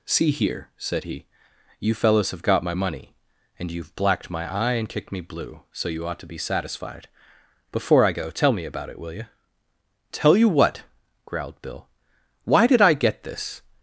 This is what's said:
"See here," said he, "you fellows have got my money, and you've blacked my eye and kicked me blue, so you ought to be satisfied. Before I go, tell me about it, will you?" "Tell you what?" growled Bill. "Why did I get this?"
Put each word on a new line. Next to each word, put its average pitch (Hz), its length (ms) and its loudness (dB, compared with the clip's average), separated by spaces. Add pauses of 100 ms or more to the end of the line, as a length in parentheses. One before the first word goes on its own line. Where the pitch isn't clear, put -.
"See - 260 2
here," - 460 -4
said - 260 -6
he, 78 220 -10 (540)
"you 110 140 0
fellows 110 380 2
have 87 100 -10
got 95 220 2
my 87 100 -4
money, 87 440 -4 (440)
and 90 120 -4
you've 85 260 -8
blacked 98 360 0
my 82 200 -6
eye 113 220 -2
and 113 160 -4
kicked - 220 -10
me 92 100 -6
blue, 82 420 -10 (100)
so - 160 -6
you 80 180 -4
ought 85 120 -6
to 82 80 -16
be 82 100 -12
satisfied. - 720 -6 (640)
Before 123 340 4
I 95 80 2
go, 82 200 -6
tell 139 220 2
me 92 120 -2
about 73 260 -8
it, - 80 -14
will 82 140 -8
you?" 107 140 -10 (840)
"Tell 156 240 6
you 226 120 6
what?" 139 340 4 (440)
growled 76 360 -8
Bill. 67 260 -12 (560)
"Why 170 220 4
did 247 160 4
I 175 120 6
get 117 300 0
this?" - 380 -10 (200)